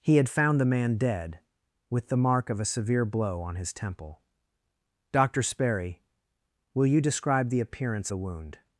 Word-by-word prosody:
He 155 - +6
had 140 -4 +5
found 150 +3 +3
the 130 - +3
man 120 -2 +2
dead, 85 -9 -2 0.5
with 120 0 -2
the 130 - -1
mark 125 0 +2
of 110 -2 -3
a 105 - 0
severe 120 +1 +1
blow 105 -5 -2
on 90 0 -8
his 90 +1 -5
temple. 80 - -10 0.9
"Doctor 135 -1 +3
Sperry, 100 -8 -2 0.7
will 135 +1 +3
you 150 +4 +5
describe 135 -3 +1
the 125 -1 +1
appearance 115 -3 -4
the 100 - -4
wound?" 85 -5 -9
120 Hz, 170 wpm, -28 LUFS, 95-130 Hz, 0.9 s, He